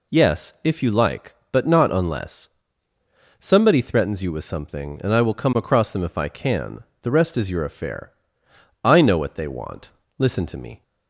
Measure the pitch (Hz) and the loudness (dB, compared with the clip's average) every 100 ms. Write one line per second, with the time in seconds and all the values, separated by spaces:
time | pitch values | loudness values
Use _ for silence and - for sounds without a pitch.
0 | _ 156 110 76 - _ 156 156 123 107 | _ 2 2 2 -8 _ -4 0 0 2
1 | 107 - - _ _ 127 147 165 135 92 | 0 -2 -14 _ _ -2 4 4 4 2
2 | 85 76 - - - _ _ _ _ _ | -2 -4 -8 -16 -20 _ _ _ _ _
3 | _ _ _ _ - 196 220 151 - 120 | _ _ _ _ 2 4 6 2 2 0
4 | 95 98 92 78 - 82 73 76 71 73 | 0 -2 -4 -6 -6 -8 -8 -10 -10 -8
5 | 98 113 117 104 135 120 - 123 107 101 | 0 2 0 0 -2 -2 0 0 2 -2
6 | 85 - 73 - 139 98 53 55 - _ | -4 -4 -6 -4 -4 -4 -4 -12 -18 _
7 | 120 143 165 127 98 87 71 - 76 50 | -2 0 0 -2 -2 -4 -6 -6 -10 -10
8 | 50 _ _ _ _ _ _ _ 113 165 | -14 _ _ _ _ _ _ _ 4 6
9 | 139 85 69 - 76 64 50 50 - _ | 6 4 0 -6 -8 -8 -12 -14 -20 _
10 | _ _ 131 - 85 69 60 - _ _ | _ _ -2 0 -6 -8 -14 -18 _ _